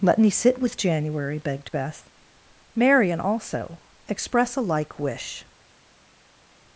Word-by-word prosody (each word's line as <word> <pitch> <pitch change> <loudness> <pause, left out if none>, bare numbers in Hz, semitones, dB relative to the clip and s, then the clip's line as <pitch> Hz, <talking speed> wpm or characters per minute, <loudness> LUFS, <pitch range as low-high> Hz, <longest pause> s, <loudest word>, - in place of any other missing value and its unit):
"Let 180 0 +5
me 220 -2 +7
sit 250 +5 +3
with 245 -2 -1
January," 150 -4 -1
begged 140 -2 -6
Beth. 140 +4 -6 0.7
Marian, 235 -8 +5
also, 195 -4 -4 0.3
express 240 +4 0
a 270 - -1
like 155 - -2
wish. 140 -5 -6
175 Hz, 115 wpm, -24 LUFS, 150-235 Hz, 0.7 s, me